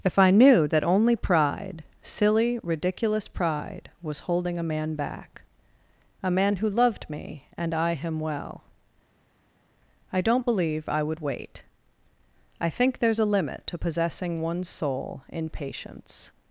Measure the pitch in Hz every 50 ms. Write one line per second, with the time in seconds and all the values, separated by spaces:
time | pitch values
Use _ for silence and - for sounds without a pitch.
0 | - 185 - - 190 185 190 208 247 277 254 185 151 147 - 156 - 170 180 202
1 | 220 233 233 - - - 185 160 151 143 - - - - - 160 - - _ _
2 | - - - - 208 208 214 220 233 240 240 226 - 170 165 156 175 185 185 -
3 | 233 214 214 214 - - - - 185 165 156 147 - - - - - - _ _
4 | 170 156 147 - - - 175 180 175 175 175 170 165 160 156 156 156 156 156 147
5 | 143 - - - - - _ - - _ _ _ _ _ _ _ _ _ _ _
6 | _ _ _ _ - 185 180 185 190 202 208 180 208 214 196 226 247 240 214 -
7 | - - 156 - - - 151 143 _ _ - - 170 165 165 160 165 170 170 135
8 | 147 165 160 156 156 156 151 143 - - - - _ _ _ _ _ _ _ _
9 | _ _ _ _ _ _ _ _ _ _ _ _ _ _ _ _ _ _ _ _
10 | _ _ - 185 180 214 196 180 - - 233 196 170 160 151 156 156 - - 156
11 | 151 151 160 160 156 143 - - - - _ - - _ _ _ _ _ _ _
12 | _ _ _ _ _ _ _ _ _ _ _ _ - 170 - - 254 262 247 -
13 | 247 226 220 220 220 208 208 202 165 131 - - _ - - 165 - 175 151 170
14 | 165 170 - - 180 175 170 160 160 165 170 175 180 - - - 165 143 131 127
15 | - - - 139 - - - 165 160 160 - - 147 139 - - - - - -
16 | - - - - - - _ _ _ _